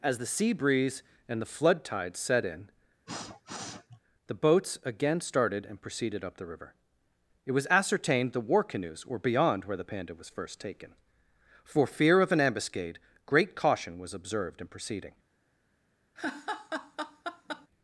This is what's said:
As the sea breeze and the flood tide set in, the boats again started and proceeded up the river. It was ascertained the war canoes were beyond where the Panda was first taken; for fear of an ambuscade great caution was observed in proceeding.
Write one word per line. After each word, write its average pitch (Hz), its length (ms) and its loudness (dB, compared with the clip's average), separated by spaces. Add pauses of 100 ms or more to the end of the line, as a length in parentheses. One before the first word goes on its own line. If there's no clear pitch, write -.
As 131 160 0
the 117 100 -6
sea 226 260 0
breeze 135 500 2 (240)
and 113 140 -4
the 110 120 -8
flood 165 300 4
tide 90 340 -6
set 120 280 2
in, 92 260 -8 (1600)
the 120 60 -6
boats 156 500 4
again 143 380 0
started 104 420 0
and 101 160 -14
proceeded 107 420 -4
up 90 140 -10
the 95 100 -10
river. 80 280 -14 (720)
It 135 60 -4
was 139 180 2
ascertained 165 640 2
the 123 80 0
war 156 200 4
canoes 87 440 -6
were 123 120 -6
beyond 117 460 2
where 98 140 -4
the 90 80 -8
Panda 87 280 -8
was 82 140 -18
first - 320 -10
taken; - 360 -12 (680)
for 143 220 2
fear 165 340 4
of 185 140 4
an 151 80 4
ambuscade 101 580 -2 (260)
great 170 300 2
caution 107 420 0
was 90 160 -10
observed 92 460 -6
in 87 80 -10
proceeding. 92 460 -10 (2750)